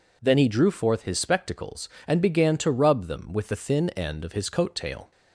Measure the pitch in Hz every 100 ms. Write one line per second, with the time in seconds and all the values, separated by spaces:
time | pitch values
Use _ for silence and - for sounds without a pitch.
0 | _ _ 127 135 131 107 190 - 113 110
1 | - 87 - 185 - - - - - -
2 | - 165 190 165 156 156 165 123 151 135
3 | 82 65 52 101 - 104 - 143 170 -
4 | 80 78 87 104 - - 170 - 73 64
5 | - _ _